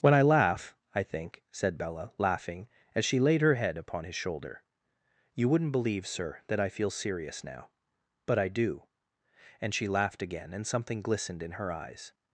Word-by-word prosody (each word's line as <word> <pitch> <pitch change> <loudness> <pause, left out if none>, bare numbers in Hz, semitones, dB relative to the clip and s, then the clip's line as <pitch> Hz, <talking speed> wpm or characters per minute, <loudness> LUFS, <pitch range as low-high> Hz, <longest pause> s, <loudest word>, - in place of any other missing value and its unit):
'When 145 - +10
I 140 - +9
laugh, 150 +1 +5 0.2
I - - +2
think,' 80 +1 -9
said - - -1
Bella, 80 -1 -7
laughing 90 +5 -1 0.3
as 110 - +3
she 130 - +3
laid 155 +4 +6
her 155 0 +8
head 115 - -1
upon 80 - -7
his - - -9
shoulder. - - -6 0.7
'You 120 0 +2
wouldn't 160 -2 +3
believe, 110 -7 0
sir, - - -5
that 105 -1 0
I 100 -2 +1
feel 105 0 -1
serious 95 -6 -5
now? - - -12 0.6
But - - +3
I 100 -2 +3
do.' 115 +5 -1 0.7
And 110 -2 -3
she 110 - +1
laughed 100 0 +1
again, 85 -2 -7
and 105 +2 -6
something 115 -3 -2
glistened 95 -5 -2
in 85 +1 -8
her 95 0 -5
eyes. 80 -2 -10
105 Hz, 185 wpm, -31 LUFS, 90-120 Hz, 0.7 s, When